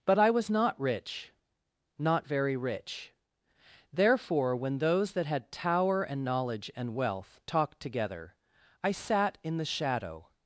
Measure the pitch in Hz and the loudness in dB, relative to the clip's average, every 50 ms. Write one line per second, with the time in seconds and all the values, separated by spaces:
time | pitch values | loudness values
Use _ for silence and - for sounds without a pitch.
0 | _ - 190 202 214 226 233 240 214 - 214 214 226 240 - - 139 131 117 98 | _ 4 6 6 6 6 6 2 0 2 2 2 2 2 0 0 0 0 0 -2
1 | - - - - - - _ _ _ _ _ _ _ _ _ _ _ _ _ - | -4 -8 -12 -12 -12 -14 _ _ _ _ _ _ _ _ _ _ _ _ _ -2
2 | 147 160 165 160 - 131 147 139 139 139 135 127 123 127 110 95 - - - - | 0 2 2 0 0 -2 -2 0 0 0 0 0 -2 -2 -2 -4 -6 -10 -12 -12
3 | - - _ _ _ _ _ _ _ _ _ _ _ - - - _ _ - 175 | -14 -16 _ _ _ _ _ _ _ _ _ _ _ -20 -20 -20 _ _ 0 4
4 | 196 220 254 247 - - 175 147 131 127 127 120 131 135 139 135 151 160 170 190 | 4 4 4 4 2 0 0 2 2 2 0 0 0 -2 0 0 2 2 2 2
5 | 208 196 - 185 165 147 156 135 113 _ - - - 175 170 180 185 190 190 190 | 0 0 -2 -4 -2 -2 -2 -4 -4 _ -14 -6 -2 0 2 2 2 2 0 0
6 | 196 - 139 139 135 135 127 127 127 123 117 107 101 - - 127 123 120 110 127 | -2 -4 -4 -4 -2 0 0 0 0 -2 -4 -6 -8 -12 -8 -6 -6 -4 -2 -2
7 | 131 113 98 95 95 - - - _ - - 160 151 - - _ - 131 117 123 | 0 0 -2 -4 -8 -14 -20 -20 _ -2 0 0 0 0 -4 _ -12 -6 -4 -4
8 | 110 95 92 82 82 92 _ _ _ _ _ _ _ _ _ _ - 196 196 - | -4 -4 -4 -10 -12 -14 _ _ _ _ _ _ _ _ _ _ -2 -2 -2 -2
9 | - - 226 202 202 196 - - - 160 165 165 156 - - - 156 135 127 117 | -2 0 2 2 2 0 -2 -6 -6 -4 -2 -2 -2 -4 -4 -2 0 0 0 -2
10 | 98 85 80 80 82 _ _ _ _ | -2 -6 -10 -12 -14 _ _ _ _